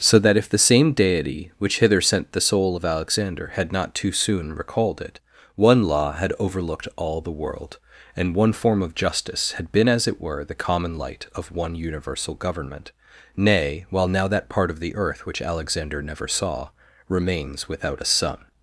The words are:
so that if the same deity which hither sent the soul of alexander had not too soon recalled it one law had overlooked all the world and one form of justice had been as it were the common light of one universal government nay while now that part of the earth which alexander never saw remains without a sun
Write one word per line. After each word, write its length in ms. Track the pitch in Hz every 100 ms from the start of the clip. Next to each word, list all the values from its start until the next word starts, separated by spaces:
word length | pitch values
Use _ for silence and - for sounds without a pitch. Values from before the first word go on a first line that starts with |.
so 140 | - 110
that 180 | 104
if 140 | 104 -
the 80 | 104
same 360 | - 123 156
deity 580 | 143 95 87 73 71 82 _
which 180 | 101 -
hither 240 | 110 98
sent 300 | - 98 76
the 100 | 92
soul 340 | - 101 95
of 120 | 87
alexander 640 | 85 80 80 - 98 82 85
had 180 | - 85
not 220 | 95 -
too 180 | - 101
soon 400 | - - 98 78
recalled 480 | 76 - - 110 -
it 180 | - - _ _ _ -
one 260 | 110 127
law 300 | 95 76 73
had 200 | 78 92 -
overlooked 480 | 98 92 85 78 -
all 260 | - 82 80
the 120 | 85
world 460 | 76 76 - - - _ - -
and 180 | - 90
one 200 | 87 110
form 280 | 110 117 104
of 140 | 87
justice 600 | - 90 - - - - -
had 160 | 82
been 160 | 104 120
as 180 | 117 117
it 140 | -
were 240 | 82 73
the 100 | 73
common 420 | - - 87 87 82
light 300 | 69 - -
of 160 | - -
one 240 | 85 85
universal 600 | 82 80 78 - - -
government 580 | 73 95 85 69 69 - _ _ - -
nay 520 | - 101 98 73 - 92
while 160 | 92 92
now 220 | 95 95
that 180 | 101 -
part 220 | - 90
of 80 | 80
the 160 | 87
earth 320 | - 90 - -
which 160 | -
alexander 580 | 67 82 76 85 78 73
never 280 | 73 73 -
saw 400 | - 95 65 71 _ _ _ _
remains 580 | 92 90 87 69 67 -
without 340 | 82 78 71
a 40 |
sun 320 | - - 80 - - _